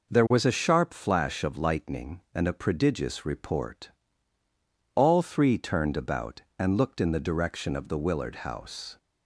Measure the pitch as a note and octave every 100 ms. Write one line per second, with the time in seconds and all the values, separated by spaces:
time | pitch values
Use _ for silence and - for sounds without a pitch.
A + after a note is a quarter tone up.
0 | _ A#2 A2+ B2 B2+ - - E3+ E3+ -
1 | - F#2 C#2 - D2+ C2+ D#2+ D#2+ - C2+
2 | B1+ F2 _ E2+ F2 - - D#2+ C#3+ A2+
3 | C2 - D2+ C#2+ - D#2 A1+ - - _
4 | _ _ _ _ _ _ _ _ _ -
5 | D3 F3 E3+ - C#3+ A2 - F2+ D2+ C#2+
6 | C2 C2+ A1+ - _ - F#2+ G2+ C3 -
7 | F2 D#2+ D#2+ D#2+ E2+ - E2+ C#2 - D2+
8 | E2 D#2+ A#1+ - C2+ A1+ - - - -
9 | _ _